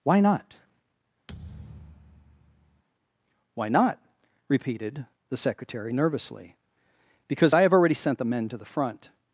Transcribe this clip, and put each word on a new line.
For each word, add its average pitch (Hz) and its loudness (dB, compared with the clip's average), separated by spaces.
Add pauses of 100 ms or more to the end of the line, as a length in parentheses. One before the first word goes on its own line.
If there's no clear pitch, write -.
"Why 175 4
not? 202 0 (3000)
Why 110 -4
not?" 185 2 (480)
repeated 123 -2 (220)
the 127 -8
Secretary 117 -6
nervously. 123 -4 (720)
"Because 156 4
I 165 6
have 185 6
already 170 6
sent 139 -4
the 123 -4
men 117 -4
to 120 -12
the - -16
front." 123 -8 (220)